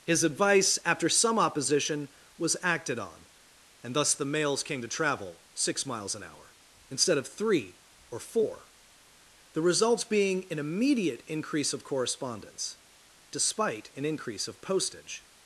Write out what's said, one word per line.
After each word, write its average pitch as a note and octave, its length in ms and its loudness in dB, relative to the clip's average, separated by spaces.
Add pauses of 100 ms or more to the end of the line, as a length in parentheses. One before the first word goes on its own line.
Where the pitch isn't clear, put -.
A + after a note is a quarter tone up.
His E3 200 2
advice, G3 600 4
after E3 240 2
some A3+ 280 4
opposition, D3 720 2 (280)
was E3 260 0
acted D#3+ 360 0
on, F#2 280 -12 (560)
and B2 120 -8
thus C#3+ 180 2
the D3 120 -2
mails C#3+ 380 0
came C#3 180 -6
to A#2 60 -8
travel A2 540 -2 (120)
six - 320 -2
miles A2 300 -6
an G2+ 80 -12
hour, - 320 -18 (340)
instead C#3+ 280 2
of C3 100 -2
three D#3+ 520 -2 (300)
or A#2 100 -10
four - 520 -4 (800)
the D#3+ 80 -2
results F3+ 420 4
being F#3+ 460 0
an D#3 100 -4
immediate F3 680 0
increase D#3 460 -2
of C3 100 -8
correspondence, B2 920 -6 (540)
despite C#3+ 640 -2
an C3+ 100 -6
increase C#3+ 420 -4
of A2+ 140 -14
postage. - 640 -4 (200)